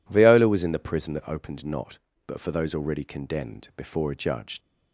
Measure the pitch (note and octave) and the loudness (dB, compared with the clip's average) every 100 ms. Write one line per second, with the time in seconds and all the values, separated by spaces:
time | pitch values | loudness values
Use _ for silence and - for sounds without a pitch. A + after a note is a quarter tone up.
0 | _ G2+ A2 A#2 A2+ G2+ F2 D#2+ - E2 | _ 6 8 8 6 2 0 -4 -4 -4
1 | D#2 D2 - D#2 - C#2 D2 D2 - - | -4 -8 -6 -10 -8 -10 -6 -6 -8 -16
2 | _ _ - - - E2 D#2+ D#2+ D2 D2 | _ _ -14 -8 -4 -4 -2 -4 -4 -6
3 | C#2+ C#2+ C#2 D#2 A#1+ G#1+ - - - E2 | -8 -10 -6 -6 -6 -12 -18 -16 -8 -4
4 | D2+ C#2 E2 B1 - - _ _ _ | -4 -4 -4 -4 -8 -14 _ _ _